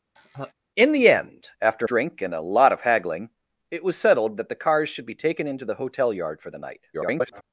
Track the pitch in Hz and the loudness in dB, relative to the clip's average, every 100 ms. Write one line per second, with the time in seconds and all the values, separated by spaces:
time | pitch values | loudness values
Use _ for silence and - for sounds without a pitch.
0 | _ _ _ 139 139 _ _ - 269 302 | _ _ _ -16 -16 _ _ 2 4 6
1 | 226 110 - - - _ 110 - 117 117 | 4 4 -2 -18 -20 _ 0 0 -2 0
2 | 151 - 92 82 82 104 131 95 123 113 | -2 -6 -6 -6 -2 4 4 4 2 0
3 | 87 80 - _ _ _ _ 165 185 - | 0 -6 -8 _ _ _ _ -6 -4 0
4 | - 131 110 107 113 120 160 156 151 - | 4 4 2 -4 -8 -4 0 0 0 -8
5 | 117 104 156 165 113 135 113 101 131 - | -12 -4 -4 -2 -6 -6 -8 -6 -6 -2
6 | 123 98 80 78 - 76 69 62 _ 80 | -2 0 -6 -8 -14 -14 -14 -16 _ -6
7 | 80 147 170 - _ | -4 -2 -6 -8 _